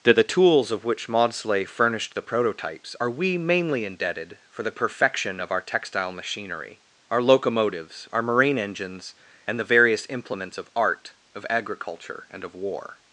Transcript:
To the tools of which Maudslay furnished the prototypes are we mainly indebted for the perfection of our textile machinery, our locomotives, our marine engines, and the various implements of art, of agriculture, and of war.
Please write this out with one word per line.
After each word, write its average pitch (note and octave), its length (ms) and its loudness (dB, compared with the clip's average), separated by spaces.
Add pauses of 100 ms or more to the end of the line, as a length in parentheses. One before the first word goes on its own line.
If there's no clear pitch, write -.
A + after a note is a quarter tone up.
To A#2+ 100 8
the A2+ 100 8
tools D#3 480 6
of G#2 120 -4
which A#2 240 -2
Maudslay A2+ 560 0
furnished A2+ 520 -2
the G2 80 -4
prototypes G#2 760 -4
are A#2+ 100 -2
we F3+ 260 -2
mainly E3 460 0
indebted F2+ 540 -6 (120)
for - 140 -10
the G#2+ 80 -2
perfection G#2+ 720 -2
of F2 100 -6
our F#2 100 -2
textile F#2 520 -4
machinery, F2+ 680 -12 (300)
our A#2 100 2
locomotives, A2+ 920 2
our A2+ 100 0
marine B2+ 340 2
engines, F#2+ 560 -8 (320)
and A#2 140 -4
the A2 60 -4
various A#2 440 6
implements G2 480 -8
of F2+ 160 -12
art, G#2+ 420 -2 (200)
of G#2 140 -12
agriculture, G2+ 840 -6
and F#2 140 -12
of F2 100 -14
war. F2+ 460 -8 (120)